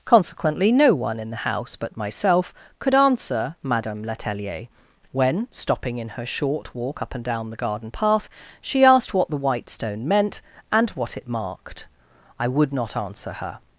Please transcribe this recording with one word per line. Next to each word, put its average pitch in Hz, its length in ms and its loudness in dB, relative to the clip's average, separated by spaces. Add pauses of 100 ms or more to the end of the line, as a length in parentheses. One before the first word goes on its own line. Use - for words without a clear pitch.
Consequently 175 640 4
no 262 240 6
one 117 240 -2
in 110 100 -6
the 113 180 -6
house 107 280 -2
but - 220 -8
myself 175 560 0 (260)
could 262 160 0
answer 196 680 2
Madame 113 400 -2
Letellier, 104 640 -6 (440)
when, 135 400 0
stopping 123 460 -4
in 113 120 -8
her 113 160 -10
short - 480 -4
walk 123 300 -6
up - 120 -6
and 120 100 -6
down 113 260 -4
the 110 60 -10
garden 113 340 -4
path, 214 380 0 (340)
she 269 220 2
asked 262 280 6
what - 180 2
the 151 60 -2
white 135 320 -2
stone 110 380 -2
meant 202 360 0 (300)
and 226 180 2
what - 260 -4
it - 120 -8
marked. 107 580 -6 (520)
I 123 100 -2
would 139 240 2
not 123 240 -4
answer 101 380 -6
her. - 260 -8 (180)